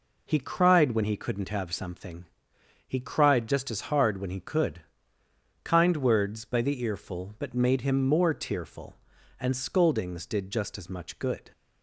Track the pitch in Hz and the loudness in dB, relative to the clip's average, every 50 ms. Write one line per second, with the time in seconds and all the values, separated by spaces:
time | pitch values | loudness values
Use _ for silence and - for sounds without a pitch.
0 | _ _ _ _ _ - - 147 - - - - 185 180 180 175 151 135 113 113 | _ _ _ _ _ -2 -2 -2 -2 -6 0 2 6 6 8 6 6 4 2 0
1 | 101 107 104 - - - 110 98 98 85 104 101 95 87 - - 101 90 90 - | 0 0 -2 -2 -4 -6 -4 -4 -4 -4 -2 -4 -4 -4 -6 -8 -6 -8 -8 -10
2 | - 95 85 87 87 _ _ _ _ _ _ _ _ _ _ _ _ _ - 131 | -12 -12 -12 -12 -14 _ _ _ _ _ _ _ _ _ _ _ _ _ -6 -6
3 | 127 - - - 147 147 139 123 113 110 139 135 - - 113 - - - 151 147 | -6 -4 2 4 4 6 6 4 2 0 -2 -2 -2 -4 -8 -8 -4 -2 2 2
4 | 131 110 98 95 98 90 92 95 _ - - 156 147 90 78 85 - _ _ _ | 2 2 2 -2 -4 -4 -4 -6 _ -2 -2 0 0 0 -4 -8 -20 _ _ _
5 | _ _ _ _ _ _ _ _ _ _ _ _ _ - 165 165 170 180 170 151 | _ _ _ _ _ _ _ _ _ _ _ _ _ 2 2 4 4 4 2 2
6 | 131 123 113 104 101 101 107 110 - _ - 120 120 139 143 123 123 110 104 92 | 2 2 4 4 2 0 -4 -10 -8 _ -2 0 0 0 -2 -2 -2 -4 -4 -4
7 | - - 98 87 92 98 107 _ 147 139 - 127 123 127 131 131 113 135 135 135 | -6 -8 -8 -6 -6 -8 -8 _ -8 -4 0 0 2 2 2 2 0 0 0 2
8 | 131 131 147 170 180 165 143 - - - 104 90 82 - - - 76 - - _ | 2 2 2 4 2 2 0 -2 -4 -4 -4 -4 -4 -8 -12 -14 -14 -14 -16 _
9 | _ _ _ _ - - - _ 131 127 131 127 - - - 190 175 165 131 113 | _ _ _ _ -20 -20 -12 _ -2 -2 -2 -2 -4 0 2 4 4 4 4 2
10 | 92 90 90 82 - _ - 101 95 95 - 120 104 - - - 87 - 92 90 | -2 -2 -6 -8 -6 _ -4 -4 -4 -2 -2 -4 -4 -2 -8 -12 -8 -8 -8 -8
11 | 87 - - _ - 131 107 - _ - _ _ _ _ _ _ | -8 -10 -10 _ -4 -4 -4 -4 _ -20 _ _ _ _ _ _